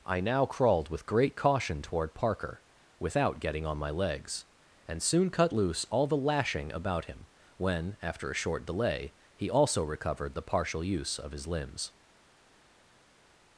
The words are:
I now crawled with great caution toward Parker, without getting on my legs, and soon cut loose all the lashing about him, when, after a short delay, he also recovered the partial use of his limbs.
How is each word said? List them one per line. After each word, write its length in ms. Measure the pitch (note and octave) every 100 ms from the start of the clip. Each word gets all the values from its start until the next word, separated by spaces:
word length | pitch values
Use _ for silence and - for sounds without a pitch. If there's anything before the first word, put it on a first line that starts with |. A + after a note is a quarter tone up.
I 140 | - F#2
now 260 | G2 C3+
crawled 440 | C3+ - B2 F2 D2
with 160 | D#2
great 300 | - G#2+ C#3
caution 460 | - C#3+ C3+ - D2+
toward 320 | - E2+ D#2+
Parker, 500 | - A2+ G2 - - _ - - -
without 400 | F2 C#3+ B2 D2+
getting 260 | D#2+ D2+
on 120 | D#2+ D2+
my 140 | D2
legs, 540 | D#2 F#2+ C#2+ - - - _ - - -
and 140 | E2
soon 280 | - E3 F#3
cut 240 | E3+ E3+
loose 340 | A2 F#2 E2 -
all 160 | A2+ C#3+
the 100 | D3
lashing 560 | C#3 D3 C3 E2+ D2
about 340 | F2+ F#2 E2+ -
him, 200 | - - - - -
when, 400 | F#2 F2 E2+ G#2+
after 300 | E2+ - C#2+
a 40 |
short 300 | - - D2+
delay, 480 | A#1+ E2+ A2+ C#2 C#2 - -
he 160 | - G2+
also 320 | A#2+ D3 G2+
recovered 520 | D2+ D2+ - D2 C#2+
the 80 | D2
partial 400 | - F#2 E2+ E2
use 360 | F2 F2+ C#2 -
of 140 | C#2+
his 140 | C#2+ D#2
limbs. 460 | E2+ C#2 - - - _ - - _ - - _ _ _ - _ _ _ - _